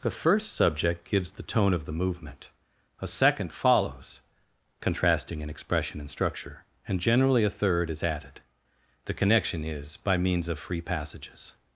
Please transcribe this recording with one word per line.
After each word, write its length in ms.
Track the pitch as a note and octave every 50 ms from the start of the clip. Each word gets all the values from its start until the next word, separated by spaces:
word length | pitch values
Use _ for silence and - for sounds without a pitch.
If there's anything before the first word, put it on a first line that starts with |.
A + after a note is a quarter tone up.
The 80 | - A2+
first 440 | - - - D#3+ G3 G#3+ - - -
subject 540 | - G2+ E2+ D#2 - - E2+ F2 - _
gives 260 | - - G2 F#2 E2 -
the 100 | - -
tone 320 | - - A2+ G2+ G2 F#2+
of 100 | E2+ D2
the 60 | D2+
movement, 580 | D#2 E2 F#2 F#2 E2+ - - D2+ C#2+ _ - - _ _ _ _ _ _ _ _ _ _
a 60 | G2
second 460 | F#2+ - - C3 C#3 C#3+ - G2 E2 -
follows, 680 | - - B2+ B2 A2 G2 D#2+ C2+ - - - - - _ _ _ _ _ _ _ _ _ _ _ _
contrasting 640 | - F#2 E2+ - - F2 E2 D#2+ - - E2 D#2
in 80 | D2+ D2+
expression 500 | D#2 - - - F2+ E2 D2 - - D2+
and 100 | C#2+ C#2+
structure, 560 | - - - - - - - C#2+ C#2 - _ _ _ _ _
and 120 | - G2 F#2
generally 440 | - A2+ A#2 B2 C3+ C3+ C3 A#2+ G#2+
a 80 | G#2
third 400 | - - A2 G2 F2 E2+ F2 D#2
is 100 | D#2+ -
added; 400 | - E2+ D#2 D2+ - - - - _ _ _ _ _ _ _ _ _ _ _ _ _
the 80 | - -
connection 500 | - - G2 A2 G#2+ - - - E2 D#2
is 340 | D#2+ D#2 C#2+ C#2+ - -
by 200 | - _ G2+ F#2
means 320 | F2+ F2+ F#2 F2+ F2 D#2+ E2+
of 80 | E2
free 240 | - - - F#2 E2+
passages. 720 | - - F2+ D#2 D2 - - D2 - - - - - - - _ _ _ _